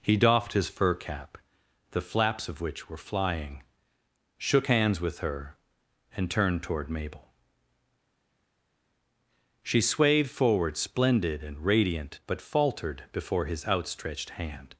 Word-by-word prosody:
He 105 0 +4
doffed 120 +1 +5
his 100 -3 +1
fur 90 -2 +2
cap, - - -10 0.5
the 90 - -1
flaps 110 +4 0
of 85 - -9
which - - -6
were - - -10
flying, 85 -9 -4 0.7
shook 140 -1 +2
hands 110 -8 +3
with 85 -2 -3
her, 70 0 -6 0.6
and 95 -2 -2
turned 90 -3 +1
toward 75 -1 -4
Mabel. 75 -5 -8 2.3
She 120 - +3
swayed 150 +3 +5
forward, 100 - +2
splendid 100 - +1
and 75 +2 -11
radiant, 95 -8 +2
but - - -3
faltered 105 - -1
before - - -2
his 85 +3 -6
outstretched 90 -6 -3
hand. 75 -5 -9
90 Hz, 125 wpm, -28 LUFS, 80-110 Hz, 2.3 s, doffed